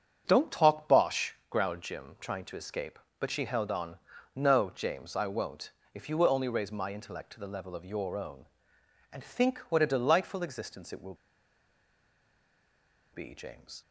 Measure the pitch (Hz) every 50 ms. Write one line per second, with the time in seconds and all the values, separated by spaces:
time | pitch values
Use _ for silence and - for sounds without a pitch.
0 | _ _ _ _ _ - 185 247 320 - - - 160 151 156 - - - 135 120
1 | 90 85 - - - - - _ _ _ - 110 98 92 87 87 85 - 92 76
2 | 67 71 85 _ - - 104 95 90 - - 85 - - - 90 71 76 _ -
3 | _ _ _ _ 139 127 - - 131 104 127 117 107 101 101 90 87 82 85 -
4 | _ _ - - - _ _ 135 143 143 139 123 104 92 - - - 92 73 67
5 | 67 - - 95 104 98 98 110 101 73 71 - - - _ _ _ _ _ 104
6 | - - 156 156 175 139 135 135 131 123 113 113 104 95 107 104 95 98 101 107
7 | 104 - 95 80 - _ - 117 101 98 101 95 90 95 87 85 82 95 104 104
8 | 98 92 92 101 95 80 71 65 71 _ _ _ _ _ _ _ _ _ _ _
9 | _ _ - 135 - - - - 247 254 254 - - - 165 160 156 - 139 123
10 | 120 135 160 185 - - - 185 175 151 127 - 110 - - 98 85 - 101 -
11 | - 95 90 _ _ _ _ _ _ _ _ _ _ _ _ _ _ _ _ _
12 | _ _ _ _ _ _ _ _ _ _ _ _ _ _ _ _ _ _ _ _
13 | _ _ _ 85 80 60 64 - - 67 57 - - - - - _ _